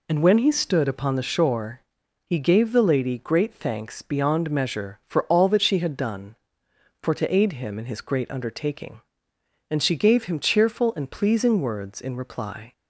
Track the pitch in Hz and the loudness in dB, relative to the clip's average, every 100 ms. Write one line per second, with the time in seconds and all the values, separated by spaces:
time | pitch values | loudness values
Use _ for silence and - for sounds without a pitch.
0 | - 156 170 226 269 285 - 175 135 131 | -2 2 6 6 4 0 0 2 0 -2
1 | 139 131 123 - 156 117 107 123 _ _ | -2 -2 -2 0 0 0 -6 -12 _ _
2 | _ _ _ 165 135 190 226 247 208 139 | _ _ _ -2 4 2 4 2 4 2
3 | 127 123 - 165 214 _ 139 110 110 - | 0 -4 0 0 0 _ -6 -4 -8 -16
4 | - 143 143 160 160 147 131 - 98 95 | -6 -2 0 0 0 -2 -2 -4 -8 -12
5 | _ 147 - 175 190 208 - 185 170 139 | _ -2 2 2 4 2 2 0 -2 -4
6 | 123 98 101 113 _ _ _ _ _ _ | -6 -6 -12 -20 _ _ _ _ _ _
7 | - 156 170 190 208 131 120 101 117 113 | -4 -2 2 2 2 -2 -8 -6 -6 -10
8 | - 135 120 131 117 - 147 143 - - | -4 -4 -2 -6 -6 -4 -6 -6 -14 -16
9 | _ _ _ _ _ _ _ 156 - 156 | _ _ _ _ _ _ _ -2 -2 2
10 | 208 240 - 160 - 214 220 - 233 175 | 4 4 0 -4 0 2 2 0 -2 -2
11 | 139 - 208 226 247 214 131 107 98 - | -8 -2 0 2 2 2 -2 -4 -8 -8
12 | 135 123 123 - 104 104 117 _ | -8 -8 -8 -8 -8 -10 -16 _